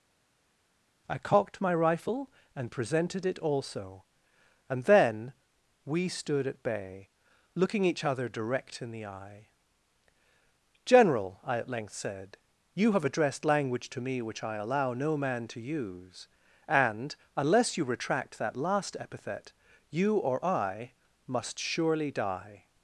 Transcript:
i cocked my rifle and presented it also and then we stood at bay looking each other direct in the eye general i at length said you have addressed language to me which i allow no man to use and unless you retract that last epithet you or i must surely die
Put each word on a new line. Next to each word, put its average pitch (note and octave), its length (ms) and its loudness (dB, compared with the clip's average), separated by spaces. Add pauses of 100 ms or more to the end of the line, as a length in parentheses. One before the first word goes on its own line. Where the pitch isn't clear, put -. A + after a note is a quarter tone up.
(1080)
i C3+ 120 -4
cocked - 420 2
my F3+ 140 2
rifle E3+ 560 0 (240)
and A#2+ 160 -6
presented E3 540 -2
it F#3 120 -2
also A#2 680 -4 (640)
and B2+ 160 -4
then B2+ 480 6 (520)
we E3+ 240 0
stood C#3+ 380 -2
at - 160 -8
bay G2 460 -6 (460)
looking F#3+ 300 2
each E3+ 180 0
other C3 240 0
direct A#2 540 -4
in A#2+ 100 -8
the A2 140 -10
eye G2+ 420 -14 (1400)
general C3+ 600 8
i B2 140 0
at A2+ 100 -6
length A2+ 240 -6
said G2 460 -10 (360)
you G#3 180 4
have F3+ 120 2
addressed C#3+ 400 0
language C#3+ 460 0
to B2 100 -8
me B2+ 220 -4
which A2 200 -8
i A2 120 -6
allow B2 400 -2
no D3+ 200 -2
man B2+ 340 -4
to A#2+ 120 -12
use G2 680 -8 (400)
and C3 480 0 (220)
unless E3+ 400 2
you D3+ 80 0
retract B2+ 540 -4
that A2 180 -4
last F3+ 420 -2
epithet - 540 -10 (380)
you G3+ 260 2
or C3 260 0
i A#2 500 -2 (340)
must B2 320 -4
surely D#3 520 0
die G2+ 540 -4 (200)